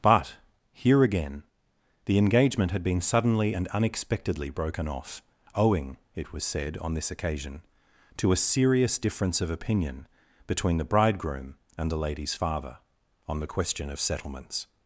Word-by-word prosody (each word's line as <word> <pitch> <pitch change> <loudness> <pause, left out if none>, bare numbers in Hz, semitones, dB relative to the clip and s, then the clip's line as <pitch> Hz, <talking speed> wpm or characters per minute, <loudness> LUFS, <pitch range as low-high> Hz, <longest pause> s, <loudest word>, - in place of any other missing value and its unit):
But, - - +5 0.3
here 135 +2 +5
again, 75 - -1 0.6
the 100 - +3
engagement 105 -1 +4
had 100 -3 -3
been 90 0 0
suddenly 110 +1 +3
and 90 0 -3
unexpectedly 100 -9 -2
broken 80 +2 -5
off, 65 -4 -8 0.3
owing, 100 -11 +2 0.2
it - - -9
was - - -5
said, 75 +3 -3
on 80 -1 -5
this 80 - -2
occasion, 75 0 -6 0.5
to 95 - +3
a - - +3
serious 125 +6 +4
difference 100 -6 0
of 90 -2 -3
opinion 80 - -3 0.4
between 85 -2 0
the 80 - -1
bridegroom 85 -11 +1 0.2
and 80 0 -3
the 80 - -2
lady's 75 -1 -3
father, 80 -5 -4 0.5
on 75 -1 -5
the 75 - -5
question 70 - -2
of 70 - -9
settlements. 65 -2 -3
85 Hz, 150 wpm, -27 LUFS, 75-105 Hz, 0.6 s, But